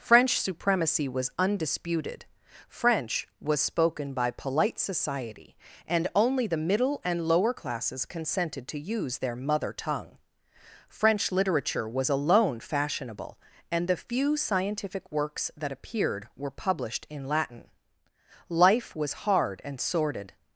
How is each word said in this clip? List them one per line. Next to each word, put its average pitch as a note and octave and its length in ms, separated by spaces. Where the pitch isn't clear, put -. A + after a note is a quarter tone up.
French B3 380
supremacy F3 680
was B2+ 300
undisputed. E3+ 880
French E3+ 600
was D3 220
spoken D#3 540
by B2 160
polite D3 480
society, C3+ 760
and E3 300
only B3 320
the D#3+ 180
middle A#3+ 380
and E3+ 240
lower F#3 260
classes C3 540
consented D#3+ 600
to D3 120
use E3+ 400
their A#2+ 160
mother C#3 360
tongue. A2+ 460
French - 420
literature F3 560
was B2+ 220
alone D3 500
fashionable, C#3 800
and E3+ 180
the F3+ 160
few C#4 320
scientific G3+ 760
works D3+ 440
that C#3+ 160
appeared C3 640
were C#3 160
published C#3 560
in C#3 200
Latin. D3 420
Life F3+ 460
was D3+ 260
hard C#3+ 420
and C#3 160
sordid. C#3 540